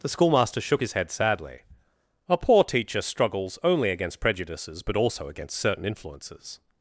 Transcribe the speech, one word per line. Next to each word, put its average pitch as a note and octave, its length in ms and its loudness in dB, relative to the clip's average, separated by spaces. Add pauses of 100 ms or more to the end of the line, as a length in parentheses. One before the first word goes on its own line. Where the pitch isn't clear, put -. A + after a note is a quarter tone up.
The D3 80 -4
schoolmaster D3 520 4
shook - 200 0
his B2 140 -4
head F#2 180 -2
sadly. D#2+ 520 -2 (680)
"A F3 80 4
poor G#3 260 6
teacher A2 380 0
struggles G2 640 -2
only E3 260 2
against F2 300 -4
prejudices F2 600 -4
but G2+ 140 -4
also G#2+ 320 0
against - 300 -12
certain G2 300 -2
influences. - 760 -10 (220)